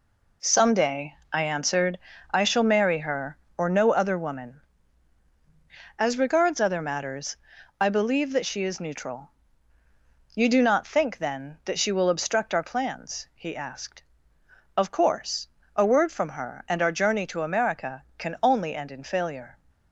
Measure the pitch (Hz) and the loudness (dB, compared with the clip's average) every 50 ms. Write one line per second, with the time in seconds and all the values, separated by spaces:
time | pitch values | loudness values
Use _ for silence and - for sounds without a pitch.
0 | _ _ _ _ _ _ _ _ - - - 233 226 233 226 190 156 139 139 143 | _ _ _ _ _ _ _ _ -2 0 4 4 4 4 6 4 2 2 0 -4
1 | 143 151 - _ _ _ - 160 160 151 151 147 143 - - 180 180 180 180 - | -8 -10 -14 _ _ _ -2 -2 -2 0 -2 -2 -2 0 0 0 0 0 -2 -6
2 | - - - - - - - 185 202 208 - 240 226 220 214 214 202 185 170 156 | -16 -20 -20 -20 -10 -2 0 0 0 2 2 2 4 4 4 4 4 2 0 -2
3 | 151 147 147 139 135 139 151 _ _ _ _ - 175 175 180 196 214 226 - - | -2 -4 -4 -4 -6 -8 -10 _ _ _ _ -2 -2 2 4 4 4 4 4 4
4 | 190 196 190 175 165 151 139 131 127 120 123 143 _ _ _ _ _ _ _ _ | 2 0 -2 -2 -4 -6 -6 -8 -12 -14 -16 -20 _ _ _ _ _ _ _ _
5 | _ _ _ _ _ _ _ _ _ _ _ _ _ _ - - - - - - | _ _ _ _ _ _ _ _ _ _ _ _ _ _ -20 -20 -20 -20 -4 0
6 | 214 233 247 247 269 254 311 330 339 349 302 254 214 190 185 170 156 147 143 143 | 0 0 2 2 0 2 4 4 4 4 2 2 0 0 0 -2 -4 -4 -4 -4
7 | 139 135 135 139 147 - - _ _ _ - - - _ _ _ 196 202 202 208 | -6 -6 -10 -8 -10 -10 -12 _ _ _ -20 -20 -20 _ _ _ 0 2 2 2
8 | 208 226 262 285 294 269 262 262 - - - 202 190 190 185 - 180 160 143 - | 2 2 2 0 0 0 0 -2 -2 -2 -4 -4 -4 -4 -4 -6 -8 -8 -8 -8
9 | - 135 123 127 151 - _ _ _ _ _ _ _ _ _ _ _ _ _ _ | -8 -10 -10 -10 -14 -20 _ _ _ _ _ _ _ _ _ _ _ _ _ _
10 | _ _ _ _ _ _ - 208 233 247 240 262 247 233 208 185 - - - 294 | _ _ _ _ _ _ -2 0 2 4 4 4 6 4 4 2 0 0 0 2
11 | 320 240 - - 160 147 139 135 135 143 156 _ _ - 175 - - 208 196 185 | 2 2 -2 -4 -4 -4 -4 -6 -10 -12 -16 _ _ -6 -4 -2 -2 0 2 2
12 | 185 180 175 165 - - - 220 208 - - 170 165 - - 247 262 220 147 123 | 2 2 2 0 -2 -2 -2 -2 -2 0 -2 -2 -2 -2 -4 -4 -4 -4 -6 -10
13 | - - - - - _ _ _ - 170 - 139 143 127 - - - - _ - | -12 -14 -14 -14 -14 _ _ _ -10 -10 -8 -8 -10 -10 -10 -14 -16 -16 _ -20
14 | _ _ _ _ _ _ _ _ _ _ - - _ _ _ - 196 - - - | _ _ _ _ _ _ _ _ _ _ -20 -20 _ _ _ 0 0 0 2 2
15 | 339 - - - - - - - - _ _ _ _ _ _ - 208 208 247 285 | 2 2 2 0 -6 -8 -8 -8 -10 _ _ _ _ _ _ 2 4 6 6 4
16 | 339 320 - - 180 156 143 143 131 - - 147 - - 175 170 170 170 165 - | 4 2 0 -4 -4 -4 -4 -8 -8 -8 -10 -14 -4 -4 0 2 2 0 2 2
17 | 196 208 220 214 185 - - 170 156 156 180 214 247 214 160 - - 131 131 135 | 2 2 2 0 -2 -4 -4 -6 -4 -2 0 0 0 0 -2 -4 -8 -10 -10 -10
18 | - _ _ - - 165 165 - - 254 269 226 175 156 147 151 143 139 135 127 | -18 _ _ -8 -8 -8 -4 2 2 4 4 2 0 -4 -6 -6 -8 -10 -12 -14
19 | 139 - - 185 175 165 143 131 117 - - _ _ _ _ _ _ _ | -8 -4 -2 -2 -2 -2 -6 -8 -14 -16 -20 _ _ _ _ _ _ _